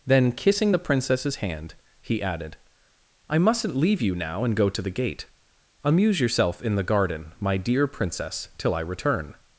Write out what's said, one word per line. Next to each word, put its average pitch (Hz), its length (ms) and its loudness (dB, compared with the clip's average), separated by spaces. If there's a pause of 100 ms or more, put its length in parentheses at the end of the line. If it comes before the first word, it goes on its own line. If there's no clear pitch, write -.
Then, 127 260 4
kissing 202 420 2
the 180 80 2
princess's 135 560 0
hand, 82 400 -6 (260)
he 110 200 -2
added: 80 360 -6 (720)
"I 156 80 2
mustn't 190 380 2
leave 180 260 2
you 95 140 2
now 85 300 -4
and 117 120 0
go 101 140 4
to 98 120 -4
the 95 100 -4
gate. 107 360 -6 (560)
Amuse 180 380 4
yourself 110 400 0
in 107 140 0
the 98 80 0
garden, 85 560 -2
my 98 180 0
dear 120 300 0
princess, - 720 -6
till 98 180 -2
I 82 60 -2
return." 87 540 -4 (240)